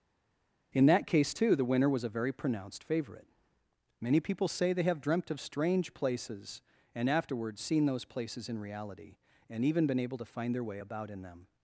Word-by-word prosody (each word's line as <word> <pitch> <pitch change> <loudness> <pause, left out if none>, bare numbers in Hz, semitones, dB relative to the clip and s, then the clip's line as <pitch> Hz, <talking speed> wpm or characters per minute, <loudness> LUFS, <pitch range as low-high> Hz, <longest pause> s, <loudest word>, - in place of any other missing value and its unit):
In 135 0 +8
that 170 +6 +7
case, 150 -4 +3
too, 225 0 +4
the 130 -3 +1
winner 130 +2 +4
was 130 -3 0
a 120 - -2
very 115 +5 -1
pronounced 115 -8 -5
favourite. 160 -2 -3 0.7
Many 130 +8 +4
people 195 +3 -1
say 180 +2 +1
they 180 -1 0
have 175 -5 +1
dreamt 160 +5 0
of 150 -3 -4
strange 165 +4 -1
places, 120 -6 -5 0.3
and 120 +3 0
afterwards 120 -9 -1
seen 155 +3 +2
those 130 -4 -1
places 120 -2 -7
in 115 - -4
reality, 105 -1 -11 0.3
and 115 +3 -2
even 160 +1 +4
been 130 -3 +1
able 125 +1 -4
to 115 - -9
find 120 +1 -4
their 125 - -3
way 100 -3 -8
about 105 +1 -9
in 100 -2 -11
them. 90 0 -17
130 Hz, 195 wpm, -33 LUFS, 115-155 Hz, 0.7 s, In